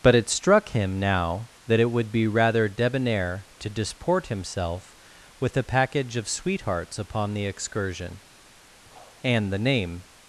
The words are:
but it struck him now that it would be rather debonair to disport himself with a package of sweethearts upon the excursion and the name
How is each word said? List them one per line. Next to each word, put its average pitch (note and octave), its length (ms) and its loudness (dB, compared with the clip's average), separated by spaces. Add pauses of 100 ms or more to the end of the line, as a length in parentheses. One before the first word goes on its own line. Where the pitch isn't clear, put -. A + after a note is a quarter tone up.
but B2 140 8
it A2+ 140 4
struck - 400 4
him F#2+ 300 -2
now F#2+ 500 0 (180)
that A2+ 120 4
it A#2 120 4
would A#2 200 0
be A2+ 160 2
rather A2+ 400 4
debonair G#2 800 -2 (140)
to - 100 -8
disport A2+ 580 -2
himself F#2 720 -6 (440)
with B2+ 180 -2
a C3 60 0
package C3 520 0
of A2 120 -4
sweethearts G2 720 -4
upon G#2 360 -4
the G#2 120 -4
excursion F#2+ 760 -6 (1000)
and A2 280 2
the G2 60 -2
name G2+ 460 0 (240)